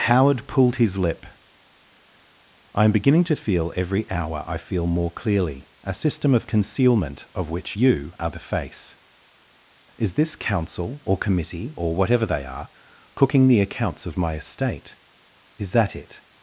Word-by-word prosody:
Howard 130 Hz, +2 st, +4 dB
pulled 130 Hz, -2 st, +3 dB
his 110 Hz, -6 st, +2 dB
lip. 85 Hz, -3 st, -2 dB, 1.5 s
"I 105 Hz, -, +4 dB
am 110 Hz, -, +6 dB
beginning 140 Hz, -, +5 dB
to 160 Hz, -2 st, +1 dB
feel 85 Hz, -, -1 dB
every 95 Hz, +4 st, -2 dB
hour 80 Hz, -4 st, -4 dB
I 80 Hz, -1 st, -4 dB
feel 85 Hz, +1 st, -3 dB
more 85 Hz, 0 st, 0 dB
clearly 90 Hz, -, -2 dB
a 95 Hz, -, -4 dB
system 145 Hz, +4 st, +1 dB
of 120 Hz, -, +2 dB
concealment 105 Hz, -, +1 dB
of 85 Hz, -4 st, -4 dB
which 90 Hz, +4 st, -5 dB
you 100 Hz, -, +2 dB
are 80 Hz, 0 st, -3 dB
the -, -, -11 dB
face. -, -, -5 dB, 1.0 s
Is 105 Hz, -6 st, -1 dB
this 155 Hz, -, +1 dB
Council, 100 Hz, -, -3 dB
or 95 Hz, -, +1 dB
committee, 95 Hz, -, -3 dB
or 85 Hz, -1 st, -3 dB
whatever 115 Hz, +4 st, +3 dB
they 70 Hz, -10 st, -2 dB
are, 65 Hz, 0 st, -10 dB, 0.5 s
cooking 135 Hz, -1 st, +5 dB
the 120 Hz, -4 st, +6 dB
accounts 100 Hz, -1 st, -1 dB
of -, -, -8 dB
my 85 Hz, -3 st, -1 dB
estate? 75 Hz, -, -4 dB, 0.6 s
Is 100 Hz, -3 st, -5 dB
that 115 Hz, -4 st, +2 dB
it?" -, -, -15 dB
100 Hz, 155 wpm, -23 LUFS, 85-120 Hz, 1.5 s, am